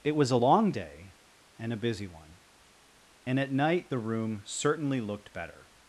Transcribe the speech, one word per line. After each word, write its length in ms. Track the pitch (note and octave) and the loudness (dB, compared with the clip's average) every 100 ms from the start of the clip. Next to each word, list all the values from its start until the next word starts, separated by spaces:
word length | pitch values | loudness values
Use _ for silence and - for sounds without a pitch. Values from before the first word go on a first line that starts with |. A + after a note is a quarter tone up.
It 120 | D3 | 0
was 160 | D3+ C3 | 2 4
a 60 | |
long 360 | B2+ B2 F3+ G#3+ | 6 6 6 4
day, 440 | G#2+ E2 D2 G2 - - - - - | -2 -10 -16 -20 -20 -20 -20 -20 -10
and 160 | A2+ | -6
a 40 | A2+ | -2
busy 300 | A#2 G#2 G2+ | -2 -2 -8
one. 280 | E2 D#2 F2 _ _ - _ _ _ _ _ | -12 -20 -20 _ _ -20 _ _ _ _ _
And 140 | - C3 | -2 -2
at 140 | C#3 | 0
night, 400 | C3+ D3+ F3 - | 0 2 0 -2
the 80 | C3 | -4
room 420 | A2 A2+ A2 G#2+ | -2 -2 -2 -6
certainly 540 | - - C#3+ E3 C#3+ C3 | -8 -2 0 0 -2 -2
looked 340 | G#2 G#2 - | -4 -8 -10
better. 340 | F2+ E2 C#2+ - - | -12 -12 -14 -20 -20